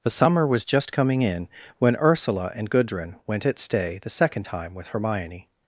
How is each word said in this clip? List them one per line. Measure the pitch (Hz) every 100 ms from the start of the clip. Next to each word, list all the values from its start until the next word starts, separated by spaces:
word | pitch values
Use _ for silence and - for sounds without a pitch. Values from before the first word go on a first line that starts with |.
The | 120
summer | - 165 175 151
was | 120
just | - 139 -
coming | - 131 131
in | 117 87 87 - - _
when | 120 117
Ursula | 156 165 - 98 92
and | 113 107
Gudrun | 123 117 95 82 - -
went | 107
at | 143 -
stay | - 107 90 92
the | 110
second | - 160 -
time | 98 87 82
with | 90 -
Hermione. | 110 110 101 82 87 - _